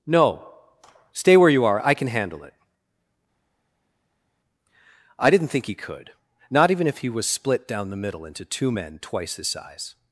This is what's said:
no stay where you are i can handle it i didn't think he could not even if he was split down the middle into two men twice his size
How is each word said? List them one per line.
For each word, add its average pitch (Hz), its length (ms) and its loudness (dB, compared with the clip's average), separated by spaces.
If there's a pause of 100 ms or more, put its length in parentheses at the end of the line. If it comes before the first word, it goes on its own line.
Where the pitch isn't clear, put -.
no 156 440 2 (600)
stay - 260 6
where 175 120 8
you 131 160 4
are 104 200 2
i 143 80 4
can 139 140 -2
handle 98 360 -4
it 73 120 -20 (2500)
i 127 140 4
didn't 165 180 2
think 131 180 -4
he 101 80 -8
could - 360 -14 (400)
not 156 220 4
even 175 140 -2
if 143 120 -2
he 127 100 -6
was 113 200 -4
split - 400 -4
down 104 220 -8
the 98 140 -8
middle 87 200 -10
into 80 200 -16
two 131 280 -4
men 80 280 -8
twice - 380 -10
his 78 120 -10
size - 520 -12 (160)